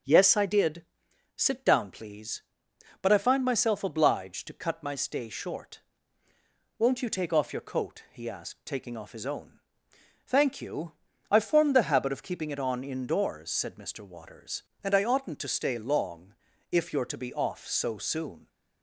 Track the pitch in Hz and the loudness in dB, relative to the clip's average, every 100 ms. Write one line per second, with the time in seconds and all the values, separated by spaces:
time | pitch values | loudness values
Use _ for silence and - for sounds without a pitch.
0 | - 160 196 214 202 208 170 156 _ _ | 8 6 8 4 2 2 2 -2 _ _
1 | _ _ _ - - 269 - 139 101 - | _ _ _ -4 -2 2 4 4 2 -12
2 | 107 104 107 - _ _ _ _ - - | -12 -12 -10 -12 _ _ _ _ -20 -2
3 | 190 208 240 269 254 233 233 208 185 151 | 4 4 4 2 2 2 2 0 -2 4
4 | 151 107 95 - - - 170 - 143 139 | 4 4 -4 -10 -12 -6 -6 -4 -6 -6
5 | - 143 117 - 180 123 - - _ _ | -4 -4 -6 -8 -6 -8 -10 -20 _ _
6 | _ _ _ _ _ _ _ _ 233 247 | _ _ _ _ _ _ _ _ 2 2
7 | 240 190 175 160 139 123 - 165 98 - | -2 -2 2 2 2 -6 -2 -2 -2 -8
8 | - - 117 95 85 - - 139 127 117 | -20 -8 -8 -6 -12 -14 -6 -6 -6 -10
9 | 104 113 117 139 78 _ _ _ _ _ | -10 -8 -6 -8 -10 _ _ _ _ _
10 | _ _ _ 269 294 - 107 117 170 _ | _ _ _ 2 2 -2 -8 -6 -8 _
11 | _ _ _ 220 220 302 302 262 151 143 | _ _ _ 2 6 4 6 4 4 2
12 | 131 135 - 180 156 139 131 123 139 131 | 2 -4 -6 -6 -4 -2 -2 -4 -4 -6
13 | 127 175 170 78 80 - 120 95 101 - | -2 0 0 -4 -8 -6 -6 -8 -12 -12
14 | 98 87 80 80 - - _ _ 196 196 | -14 -14 -16 -20 -12 -12 _ _ 0 2
15 | 208 262 - 147 131 - 147 117 113 147 | 2 0 -2 -10 -6 -4 -2 -2 0 0
16 | 95 85 92 _ _ _ _ 175 170 143 | 0 -8 -18 _ _ _ _ -2 0 -2
17 | 120 131 123 151 123 90 - - 123 107 | -2 -4 -6 -4 -4 -4 -8 -4 -4 -4
18 | - 160 151 82 - _ _ _ | -6 -4 -6 -10 -20 _ _ _